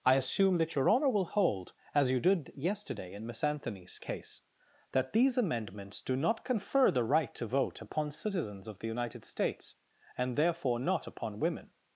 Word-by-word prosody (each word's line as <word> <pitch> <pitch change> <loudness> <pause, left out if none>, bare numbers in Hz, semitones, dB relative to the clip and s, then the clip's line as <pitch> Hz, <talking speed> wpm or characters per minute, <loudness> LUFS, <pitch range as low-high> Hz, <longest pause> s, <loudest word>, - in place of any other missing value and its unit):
I 130 - +7
assume 175 +8 +4
that 165 0 0
your 135 - +4
Honor 265 +5 +5
will 205 -6 +2
hold, 165 - 0 0.2
as 145 -3 +4
you 130 0 +3
did 180 -1 +2
yesterday 175 - -3
in 105 +2 -7
Miss 115 -1 -5
Anthony's 120 -12 -2
case, - - -6 0.5
that 130 0 +1
these 250 +3 +4
amendments 105 - -2
do 130 - -1
not 170 - +1
confer 255 +2 +3
the 125 -3 +2
right 145 +3 +2
to 120 - -3
vote 135 +4 0
upon 150 -1 -2
citizens 145 - -3
of 105 -2 -8
the 115 - -4
United 115 0 -3
States, - - -2 0.4
and 125 -1 -1
therefore 150 -6 +2
not 175 +7 0
upon 105 -1 -6
women. - - -1
135 Hz, 180 wpm, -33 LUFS, 115-185 Hz, 0.5 s, I